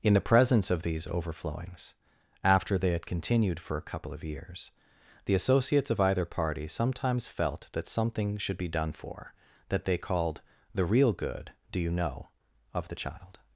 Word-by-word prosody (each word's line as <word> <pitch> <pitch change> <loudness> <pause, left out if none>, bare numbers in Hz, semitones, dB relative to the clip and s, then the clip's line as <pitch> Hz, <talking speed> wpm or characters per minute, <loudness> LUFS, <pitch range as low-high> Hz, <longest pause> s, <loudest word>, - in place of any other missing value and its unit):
In 105 -2 +6
the 100 - +6
presence 115 -4 +6
of 90 -3 +1
these 80 -1 -3
overflowings, 85 0 -6 0.5
after 95 +1 +5
they 90 -1 +2
had 85 -1 -2
continued 90 +1 +1
for - - -5
a - - -7
couple 75 - -8
of 75 - -12
years, 75 -3 -7 0.5
the 100 - +3
associates 130 +5 +5
of 115 - 0
either 95 -2 +3
party 80 -2 -3
sometimes 125 - 0
felt - - -3
that - - -4
something 110 -2 0
should 95 -2 -2
be 90 - -3
done 80 -1 -2
for - - -12 0.4
that - - -1
they 90 -2 +1
called 85 -3 -2 0.3
"the 95 - +1
real 120 +5 +5
good, - - -6 0.2
do - - -2
you 85 -1 -1
know?" 85 0 -3 0.4
of - - -3
the - - -8
child. 90 +6 -9
90 Hz, 175 wpm, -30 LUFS, 85-110 Hz, 0.5 s, In